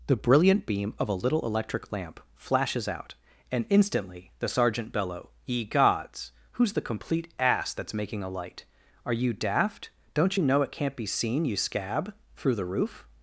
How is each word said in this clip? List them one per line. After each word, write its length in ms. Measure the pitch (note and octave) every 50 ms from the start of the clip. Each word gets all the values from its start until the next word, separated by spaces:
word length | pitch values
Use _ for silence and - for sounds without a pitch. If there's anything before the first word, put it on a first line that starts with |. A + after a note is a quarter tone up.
| -
The 80 | - C3+
brilliant 500 | G#2+ - A#2 B2+ D3+ F3 F#3+ - G#3 -
beam 280 | - G#2 G2 G2+ G#2+ -
of 120 | - C3 G#2+
a 40 | G2
little 320 | F#2 G2+ C3 D3+ D#3 -
electric 460 | A#2 G#2+ A2 A2 - - A2+ - -
lamp 280 | - G2 F2+ D#2+ - - - _ _
flashes 520 | _ - - C3 C3 C3+ - - B2+ G#2+
out, 280 | G#2 F2+ D#2+ - - - _ _ _ _ _ _ _
and 140 | - A#2+ A2+ -
instantly 600 | G3+ G3+ G3 - - A2+ F#2 F#2 F2+ F2+ F2+ - - _
the 80 | A#2+
sergeant 440 | G#2 - C3 A#2+ A#2+ A2 B2 A2 A2+
bellow, 380 | - G#2+ G2 F#2 F2 F2 - - _ _ _
"Ye 180 | - B2 A#2+ A2+
gods! 640 | G#2+ - C#3+ C3+ A2+ F#2 D#2+ D#2 - - - - - _ - - - _
Who's 200 | - A#3+ G3+ -
the 80 | -
complete 520 | - - A2+ G2 - - E3 E3 E3 - -
ass 360 | - B2+ B2+ A#2 F#2+ - - -
that's 200 | - F#2+ - -
making 300 | G#2+ G#2+ - - G#2 F#2+
a 60 | F#2+
light? 360 | F#2+ F#2 F2 F#2 - - - _ _ _ _ _ _ _ _
Are 80 | B2 A#2+
you 200 | A#2 B2+ B2 A2
daft? 580 | G2+ - G2+ G2+ B2 F#3 G#3+ - - - - _ _ _ - _
Don't 260 | D3+ E3+ F#3+ -
you 60 | G3
know 200 | E3 C3+ C3 C#3+
it 80 | C#3 -
can't 240 | - - D3 C#3 -
be 100 | - A2
seen, 380 | G2+ - - - A2+ A#2 D3 E3+
you 120 | C3+ G#2
scab, 560 | - - - - G#2 F#2+ F#2+ A2 C3+ F3+ A3 - _ _ _ -
through 180 | - - C#3 A#2+
the 100 | G#2 F#2
roof?" 440 | F2+ F#2 A2 F#3+ A#3 - - - - - -